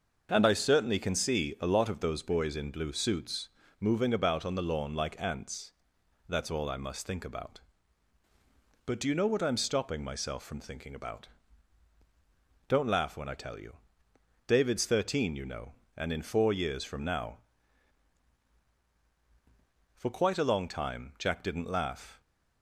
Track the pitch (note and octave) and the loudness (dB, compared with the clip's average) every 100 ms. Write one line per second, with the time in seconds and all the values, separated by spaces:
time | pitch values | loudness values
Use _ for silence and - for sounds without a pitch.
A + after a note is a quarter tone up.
0 | _ _ - A2 A2 G2+ - C#3+ A#2 G2 | _ _ 2 6 6 6 6 6 6 0
1 | - F#2 - A#2+ D2 - F2 G2+ A2 G2 | 2 0 2 2 0 -2 4 4 4 0
2 | E2+ D#2 - E2+ D#2 D2+ D2 D#2 D#2+ - | 0 -2 0 0 2 -2 -6 -4 -4 -2
3 | - B2+ - - - _ _ _ G#2 A2+ | 0 0 -2 -8 -8 _ _ _ 0 2
4 | B2 A2 F2+ D#2+ F2+ F#2 E2+ D#2 D2 D#2 | 2 2 2 2 -2 -2 0 0 -2 -2
5 | D#2+ - G2 C#2+ - - - _ _ _ | -2 -2 -6 -6 -8 -12 -14 _ _ _
6 | _ _ - E2+ - D#2+ D2 C2+ C2+ C2+ | _ _ -4 -4 -2 -4 -2 -4 -6 -8
7 | - F#2 C#2+ B1+ - - _ _ _ _ | -6 -6 -6 -10 -12 -16 _ _ _ _
8 | _ _ _ _ _ _ _ _ - A#2+ | _ _ _ _ _ _ _ _ -6 -2
9 | C3+ D3+ G#3+ G#3 E3 A#2 - C#3 - D#2 | 0 2 2 2 0 0 0 0 -2 -6
10 | C2+ C2 - C2 - D2 - C2+ C#2 C#2 | -4 -4 -4 -6 -8 -12 -10 -14 -12 -10
11 | A#1+ A1 - _ _ - _ _ _ _ | -10 -12 -16 _ _ -20 _ _ _ _
12 | _ _ _ _ _ _ _ C3+ C3 F#2+ | _ _ _ _ _ _ _ 2 4 0
13 | D2+ - C#2 C2+ C2 G#1 A1 - _ _ | 0 -6 -8 -8 -10 -10 -14 -20 _ _
14 | _ _ _ _ - A#2+ C3 G#2+ - A2+ | _ _ _ _ 4 6 6 2 4 2
15 | - C#3+ G2+ C#2+ C2+ A#1 A#1+ - _ - | 4 2 0 -2 -6 -8 -10 -18 _ -6
16 | E2 D#2+ - A2 A2 G2 E2 C2+ - C#2+ | -2 -2 0 4 4 4 0 -2 -6 -6
17 | D#2 E2 A1+ A#1 _ _ _ _ _ _ | -2 -2 -4 -12 _ _ _ _ _ _
18 | _ _ _ _ _ _ _ _ _ _ | _ _ _ _ _ _ _ _ _ _
19 | _ _ _ _ _ _ _ _ _ _ | _ _ _ _ _ _ _ _ _ _
20 | B2 - F3+ F3+ C#3 G2+ F2+ - C#2+ B1 | -6 2 2 2 2 2 0 -4 -4 -4
21 | B1+ - G2 E2+ G2 D#2+ E2+ F#2 D2 - | -12 -4 -2 -2 -4 -4 -2 -2 -2 -6
22 | - - _ _ _ _ | -16 -20 _ _ _ _